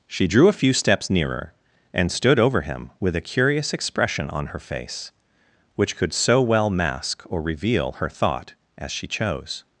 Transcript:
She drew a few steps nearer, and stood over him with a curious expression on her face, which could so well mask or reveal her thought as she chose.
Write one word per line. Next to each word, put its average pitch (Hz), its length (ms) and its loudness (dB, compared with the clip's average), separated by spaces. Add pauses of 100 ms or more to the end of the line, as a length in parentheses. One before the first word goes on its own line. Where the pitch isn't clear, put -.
She - 200 0
drew 113 200 8
a 208 60 4
few 131 200 0
steps - 360 0
nearer, 69 440 0 (400)
and 90 180 2
stood 127 280 2
over 117 220 2
him 65 380 -8
with 90 160 0
a 85 60 0
curious 143 520 0
expression - 560 -4
on 76 180 -4
her 78 120 -10
face, - 520 -10 (640)
which - 220 0
could 85 160 0
so 127 280 4
well 110 280 2
mask 82 560 -2
or 87 160 -4
reveal 80 520 -2
her 76 160 -4
thought 71 440 -4 (240)
as 71 140 -10
she - 160 -8
chose. 76 560 -4 (160)